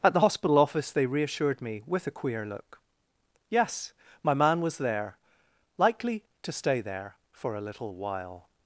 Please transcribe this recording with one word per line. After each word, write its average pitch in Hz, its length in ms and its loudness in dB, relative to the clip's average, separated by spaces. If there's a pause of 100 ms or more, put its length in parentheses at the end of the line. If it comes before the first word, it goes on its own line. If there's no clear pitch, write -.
At - 100 6
the - 80 6
hospital 165 400 4
office 147 320 2
they 135 160 2
reassured 143 540 -2
me 110 260 -8
with 175 200 -4
a 139 60 -4
queer 113 340 -4
look. - 340 -12 (680)
Yes; - 420 0 (300)
my 147 120 2
man 156 260 4
was 165 180 -4
there, 104 380 -2 (600)
likely 226 480 0 (180)
to 165 100 -8
stay 131 280 0
there 98 360 -8 (140)
for 117 240 -6
a 104 60 -6
little 104 340 -10
while. 92 540 -8 (160)